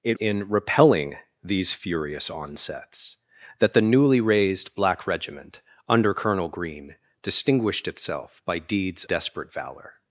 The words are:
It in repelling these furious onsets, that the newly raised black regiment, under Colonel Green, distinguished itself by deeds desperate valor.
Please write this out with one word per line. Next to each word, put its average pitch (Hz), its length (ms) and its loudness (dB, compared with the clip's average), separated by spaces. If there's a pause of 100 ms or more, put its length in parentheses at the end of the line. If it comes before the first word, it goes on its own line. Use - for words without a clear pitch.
It 117 160 -2
in 101 340 -2
repelling 104 680 4 (280)
these 92 300 0
furious 76 560 -6
onsets, 73 880 -10 (400)
that - 160 2
the 117 80 6
newly 127 400 6
raised 101 520 2
black 95 320 0
regiment, 73 540 -6 (260)
under 110 280 4
Colonel 95 340 -2
Green, 76 480 -10 (260)
distinguished 113 640 0
itself - 600 -8
by 87 120 -2
deeds 92 500 -4
desperate - 440 -6
valor. 67 420 -12 (160)